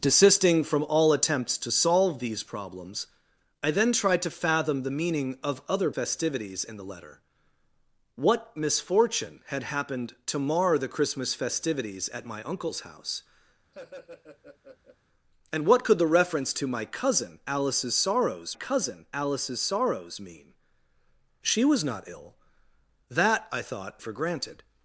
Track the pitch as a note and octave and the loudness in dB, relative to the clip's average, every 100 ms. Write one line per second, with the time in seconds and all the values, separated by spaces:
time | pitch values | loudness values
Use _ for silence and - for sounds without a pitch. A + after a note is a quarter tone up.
0 | C#3+ - G3 - F3+ E3 C#3+ D3 D3 D#3 | 4 8 8 8 6 4 2 0 2 4
1 | D#3 C#3+ - C#3+ B2 - A#2+ - E3+ F3+ | 6 4 2 0 -2 -6 -2 0 4 4
2 | F#3+ C3+ A#2+ G#2+ - G#2+ F#2+ F2+ F2+ G2+ | 2 0 -6 -6 -8 -10 -10 -12 -12 -12
3 | - _ _ _ _ _ D3+ D#3 A#3 A#3 | -12 _ _ _ _ _ -2 2 2 2
4 | G3 F3+ F3 - E3 D#3+ D3+ C#3 C3 C#3 | 2 2 0 -2 0 2 2 -2 -2 -2
5 | F3 D#3 C3 B2+ C#3+ B2+ - F#3+ E3+ - | -2 -2 -4 -4 -6 -6 -4 -2 0 -2
6 | A#2+ - D#3+ C3+ G2+ F#2+ - G#2+ F#2+ F2+ | -4 -2 -2 -2 -6 -8 -10 -10 -12 -12
7 | D#2 C#2+ _ _ _ _ _ _ _ _ | -16 -20 _ _ _ _ _ _ _ _
8 | _ - D3+ A#3 - - D3+ - - F#3+ | _ 0 2 2 -2 -4 -2 -2 2 2
9 | A#3 - F2+ D2+ - C#3 A2 C#3+ C#3 C3 | 4 0 -6 -12 -8 -6 -4 -4 -4 -6
10 | A#2+ - - D3 C#3 D#3+ F#3 D3 B2+ - | -6 -8 -6 -2 0 2 4 2 0 0
11 | C#3 - B2 - B2 - D#3+ D3 A2 F#2+ | -2 0 -6 -4 -4 -2 -2 -2 -4 -8
12 | - A#2+ A#2 G#2+ A#2+ F3+ E3 - - D2+ | -8 -10 -10 -10 -8 -6 -6 -8 -14 -12
13 | - - _ _ _ _ _ G3 - F#3 | -10 -10 _ _ _ _ _ -20 -16 -18
14 | - E3+ D#3 C#3+ C#3+ - C3+ B2+ _ _ | -18 -20 -20 -20 -20 -20 -20 -20 _ _
15 | _ _ _ _ _ D#3 D#3 B3 - F#3 | _ _ _ _ _ -2 4 4 6 4
16 | E3 E3+ F3 D3+ C3 - C3+ A#2+ A2 - | 6 6 4 0 -4 -4 -4 -4 -6 -2
17 | C4+ A3+ F#2 D#2+ - C#3+ C#3 B2 B2 - | 0 0 -4 -12 -6 -2 0 -2 -2 -2
18 | F#3+ A3+ F#3+ F2+ E2+ - - C4 A#2+ F2 | 0 0 0 -2 -10 -12 -2 -2 -2 -8
19 | - C#3+ C#3+ C#3 - B2 - G3+ B3 A#2 | -10 -6 -4 -4 -4 -4 -4 0 0 -2
20 | F2 - F#2+ D#2+ C#2+ _ _ _ _ _ | -8 -14 -14 -18 -20 _ _ _ _ _
21 | _ _ _ _ - A3 C4+ C#4 D3+ G#2 | _ _ _ _ -2 2 4 4 0 -4
22 | F2+ E2+ D#2+ _ _ _ _ _ _ _ | -10 -16 -18 _ _ _ _ _ _ _
23 | _ B2+ G3+ A3 - B2 - A2 F#2+ - | _ 2 4 2 -2 -8 -6 -8 -10 -10
24 | A#2 G#2 D#3+ E3 - - _ _ | -10 -4 -4 -4 -8 -12 _ _